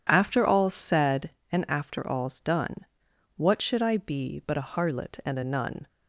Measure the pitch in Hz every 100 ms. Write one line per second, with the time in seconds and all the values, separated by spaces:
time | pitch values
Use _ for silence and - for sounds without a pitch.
0 | - 170 202 247 226 196 190 - - 160
1 | 143 135 165 _ _ 180 - 147 - -
2 | - 131 127 - - 165 120 - - _
3 | _ _ _ - 160 214 - 233 226 220
4 | - 143 131 143 - 143 139 - 170 127
5 | - - - 131 127 135 117 - - _